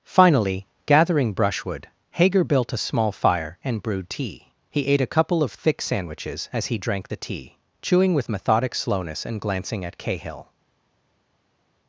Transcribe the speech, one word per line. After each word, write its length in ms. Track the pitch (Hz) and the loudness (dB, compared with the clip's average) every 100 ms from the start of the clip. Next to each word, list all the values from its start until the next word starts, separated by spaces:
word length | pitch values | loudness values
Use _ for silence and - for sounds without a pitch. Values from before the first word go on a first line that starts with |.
Finally, 640 | _ - 180 139 98 95 - _ | _ 6 6 6 2 -4 -10 _
gathering 480 | - 143 170 160 120 | 4 4 4 2 0
brushwood, 540 | 95 101 - 95 76 - _ _ | 2 0 0 -6 -8 -10 _ _
Hager 320 | - 185 185 | 2 2 4
built 300 | 147 135 120 | 2 0 0
a 40 | 117 | -6
small 340 | - 123 110 | -4 -2 -2
fire 460 | - 107 87 78 - | 2 2 2 -4 -8
and 180 | 139 113 | -6 -4
brewed 300 | 110 95 92 | -2 -4 -4
tea. 420 | - 120 67 _ _ _ | -8 -8 -10 _ _ _
He 180 | 147 135 | -4 0
ate 140 | 143 | 0
a 40 | 127 | 2
couple 380 | - 165 170 | 0 2 0
of 80 | 139 | 0
thick 300 | - 160 147 | 0 -2 0
sandwiches 680 | - 113 87 78 - 73 - | -4 -4 -4 -8 -8 -8 -6
as 160 | 120 - | -6 -4
he 100 | 110 | -4
drank 320 | 117 98 - | -2 -4 -6
the 100 | 107 | -10
tea, 400 | - 90 123 _ _ _ | -8 -10 -10 _ _ _
chewing 320 | - 180 190 | 0 2 4
with 180 | 160 120 | 0 -2
methodic 440 | 104 - 113 123 - | -4 2 2 2 -4
slowness 500 | - 98 85 78 120 | -2 -2 -2 -8 -8
and 160 | 110 | -6
glancing 420 | 104 95 90 107 | -4 -4 -4 -6
at 140 | 87 - | -6 -8
Cahill. 540 | - 90 90 71 - _ _ _ _ _ _ _ _ _ _ _ _ _ | -6 -6 -6 -12 -16 _ _ _ _ _ _ _ _ _ _ _ _ _